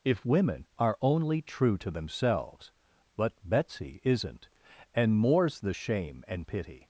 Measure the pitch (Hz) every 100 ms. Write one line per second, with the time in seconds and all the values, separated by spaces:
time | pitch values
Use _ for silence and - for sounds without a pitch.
0 | - 117 120 160 170 78 - - 117 104
1 | 131 160 156 156 - - 127 95 - 80
2 | 80 - 123 95 60 - - _ _ _
3 | _ - 110 _ 90 117 - - 69 -
4 | 131 120 90 58 - _ _ - - -
5 | 113 107 117 170 170 - 98 92 - 104
6 | 80 64 - 90 82 104 - 65